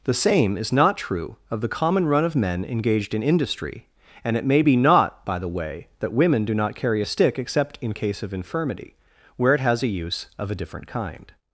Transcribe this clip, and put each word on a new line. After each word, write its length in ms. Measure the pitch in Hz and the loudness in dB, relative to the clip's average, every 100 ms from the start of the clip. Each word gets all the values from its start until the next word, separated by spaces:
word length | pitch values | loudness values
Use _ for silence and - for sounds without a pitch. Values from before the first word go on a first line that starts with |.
The 100 | - | -2
same 440 | 123 202 202 104 101 | 0 2 4 2 0
is 160 | 110 | 0
not 240 | 131 170 202 | 2 2 0
true 400 | - 87 82 - _ | -6 -6 -6 -12 _
of 120 | 110 | -6
the 60 | 113 | -4
common 400 | - 160 190 160 | -2 0 2 2
run 180 | 147 | 2
of 100 | 165 | 2
men 300 | 156 95 87 | 0 0 -2
engaged 480 | 92 117 113 110 101 | -2 -2 0 0 0
in 80 | 107 | -2
industry 680 | 120 170 139 - 73 - _ _ _ - | 2 2 0 -4 -8 -10 _ _ _ -8
and 140 | 117 113 | -2 -2
it 80 | |
may 160 | 131 143 | 4 4
be 160 | 151 123 | 6 4
not 500 | 135 170 101 - | 6 6 4 -4
by 140 | - 90 | -6 -4
the 80 | 90 | -4
way 400 | 87 78 78 - _ | -6 -6 -8 -14 _
that 140 | 110 | -2
women 320 | 117 175 123 | 2 2 2
do 100 | 107 | 2
not 200 | 107 107 | 0 -2
carry 260 | - 127 107 | -2 -2 0
a 60 | |
stick 320 | 101 - 180 156 | -2 2 0 0
except 420 | 123 147 143 - | -4 -2 -2 -6
in 120 | 117 | -6
case 300 | 104 107 98 | -4 -4 -4
of 100 | 101 | -6
infirmity, 600 | 95 90 160 156 95 - _ _ _ _ - | -8 -6 -6 -4 -6 -12 _ _ _ _ 0
where 180 | 123 | 2
it 60 | 143 | 4
has 220 | 131 120 | 2 2
a 40 | 127 | 0
use 400 | 95 82 - - - | -2 -4 -8 -12 -10
of 120 | 101 | -6
a 40 | |
different 320 | 92 85 85 - | -6 -6 -10 -8
kind. 460 | 123 95 - - _ _ | -6 -6 -10 -18 _ _